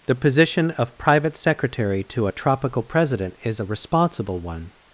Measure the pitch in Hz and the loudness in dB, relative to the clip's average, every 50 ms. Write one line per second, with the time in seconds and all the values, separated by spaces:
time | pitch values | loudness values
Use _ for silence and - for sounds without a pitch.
0 | _ - 127 127 - 147 127 147 165 160 - 175 160 165 160 - 120 - - - | _ 0 -2 2 2 2 4 4 4 4 2 0 0 0 0 -2 -4 -4 -4 -2
1 | - 156 147 151 147 160 151 - - 170 151 - - 127 - - 110 101 98 98 | 2 4 4 4 2 0 -6 0 0 0 0 0 -2 -4 -2 -2 -2 0 0 -2
2 | 98 - - 123 107 98 - - - 147 135 127 - 127 - 123 110 - - 160 | -4 -4 -2 0 0 0 -2 0 0 0 0 0 -2 -2 -2 -4 -4 0 0 0
3 | 165 139 127 98 95 90 - _ - 117 110 104 104 92 107 - - - - 165 | 2 2 0 -2 -4 -6 -6 _ -6 -6 -4 -4 -4 -6 -6 -6 -4 0 2 2
4 | 175 170 - - 104 98 92 87 85 87 82 82 85 90 - _ _ _ | 2 2 0 -4 -4 -4 -4 -6 -6 -8 -8 -8 -10 -12 -16 _ _ _